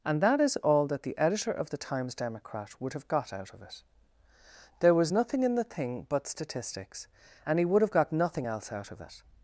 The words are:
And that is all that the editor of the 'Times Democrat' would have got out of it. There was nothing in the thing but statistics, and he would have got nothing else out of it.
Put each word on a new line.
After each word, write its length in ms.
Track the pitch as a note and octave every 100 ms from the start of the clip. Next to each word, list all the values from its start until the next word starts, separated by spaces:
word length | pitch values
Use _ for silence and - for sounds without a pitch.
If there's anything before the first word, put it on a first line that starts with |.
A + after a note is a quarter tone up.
And 180 | - D3+
that 200 | G3 C#4+
is 160 | D4 -
all 300 | D3+ D3 D3
that 160 | C#3
the 140 | C3 -
editor 340 | D#3+ G#3 -
of 180 | - D#3
the 80 | D3
'Times 380 | - C3+ B2+
Democrat' 640 | - A#2+ A2+ - G#2+ G#2 -
would 120 | C3
have 140 | C#3+ -
got 240 | D3+ -
out 220 | F#2+ F#2
of 80 | -
it. 220 | - - _ _ _ _ _ _ - - - _
There 160 | F3
was 180 | E3+ D#3+
nothing 320 | G3 A#3+ C4+
in 120 | B3+ A#3+
the 80 |
thing 420 | A3+ - B2+ B2 -
but 180 | C#3+ -
statistics, 840 | - D#3+ B2+ - F#2+ F#2+ - - _ - -
and 120 | - E3
he 80 |
would 160 | F3 G3+
have 100 | G#3+
got 220 | E3+ D3
nothing 340 | D#3 E3 -
else 260 | A#2+ A2 -
out 180 | G#2 G2+
of 80 | G#2
it. 240 | E2 - - -